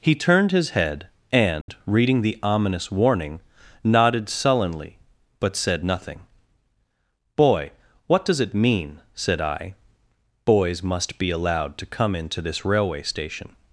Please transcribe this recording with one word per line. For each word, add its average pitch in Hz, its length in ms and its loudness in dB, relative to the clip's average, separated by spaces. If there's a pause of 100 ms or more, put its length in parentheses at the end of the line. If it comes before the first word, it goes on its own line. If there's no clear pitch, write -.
He 156 140 4
turned 185 360 4
his 180 200 0
head, 78 380 -2 (220)
and, 92 440 0 (100)
reading 120 360 2
the 107 200 -2
ominous 104 500 -2
warning, 95 480 0 (440)
nodded 117 460 4
sullenly, 87 680 -2 (420)
but 101 160 -2
said 85 300 -4
nothing. 90 380 -4 (1120)
"Boy, 98 380 4 (340)
what 180 180 2
does 170 140 0
it 107 160 -2
mean?" 98 460 0 (120)
said 85 280 -2
I. 78 340 -6 (720)
"Boys 90 380 2
must 90 360 -4
be 92 120 0
allowed 82 480 -2
to - 160 -14
come 104 200 0
into 82 260 -6
this 80 240 -6
railway 95 380 0
station. - 540 -10 (160)